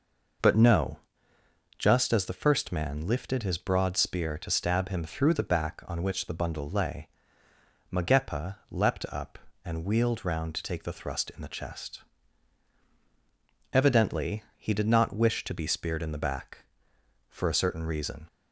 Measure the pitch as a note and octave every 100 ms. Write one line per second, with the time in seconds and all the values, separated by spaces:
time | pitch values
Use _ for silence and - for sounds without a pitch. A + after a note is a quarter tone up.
0 | _ _ _ _ G#2 G#2+ A#2+ F#2 D2 D2
1 | _ _ _ _ _ _ _ _ G2+ B2
2 | - A2 - - D3 C#3+ - E2 D2+ D2
3 | E2+ B2 - C3 G#2 F2 - F#2 F#2+ F2+
4 | - F2+ D#2+ D2+ - - - F2+ F#2 F#2
5 | E2 - C#3+ D#3+ G#2+ E2+ D#2 - - E2+
6 | F#2+ - - E2+ E2+ D#2 C#2+ G2+ D#2+ -
7 | - _ _ _ _ _ _ _ _ F#2
8 | F2 C3 - D2 E2 G2 _ E2+ G#2+ -
9 | - D2 C#2 - - _ F2 D#2+ E2+ A2+
10 | A#2+ A#2 F2+ D#2+ D#2+ - - F2 - -
11 | D2 C#2 - - D2+ - C2 - - -
12 | _ _ _ _ _ _ _ _ _ _
13 | _ _ _ _ _ _ _ C3 C#3 A#2
14 | A2 D#2+ D2 G#2+ - _ - G#2 G#2+ A#2
15 | A2 G#2 A2+ - - F#2 D2+ - E2 D#2+
16 | D#2+ D2+ D2 C2+ - - _ _ _ _
17 | _ _ _ - F2 D#2+ F#2 D#2+ E2 D#2
18 | D2 D2+ D#2+ _ _